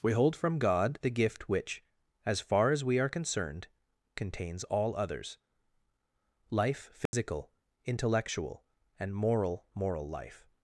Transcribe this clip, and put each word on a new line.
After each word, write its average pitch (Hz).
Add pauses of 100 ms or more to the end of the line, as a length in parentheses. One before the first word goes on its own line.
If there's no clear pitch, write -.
We 113
hold 131
from 165
God 107
the 127
gift 117
which, - (420)
as 107
far 107
as 147
we 127
are 135
concerned, 87 (480)
contains 90
all 104
others, 80 (1120)
Life 110
physical, - (340)
intellectual, 113 (340)
and 98
moral 104 (100)
moral 90
life. 69 (160)